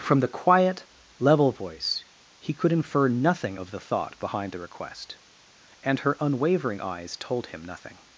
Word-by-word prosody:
From 145 -2 +4
the 125 - +2
quiet, 185 +6 +3 0.3
level 145 +1 +6
voice 85 - -4 0.3
he 155 - -5
could 170 +2 +1
infer 145 -4 +2
nothing 125 - 0
of 90 -1 -11
the - - -10
thought - - -4
behind 100 -2 -5
the 90 - -9
request; 85 - -12 0.7
and 135 0 +1
her 140 0 0
unwavering 145 - 0
eyes 85 -2 -8
told 120 -2 -5
him 80 - -14
nothing. 90 -2 -14
130 Hz, 160 wpm, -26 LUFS, 95-155 Hz, 0.7 s, level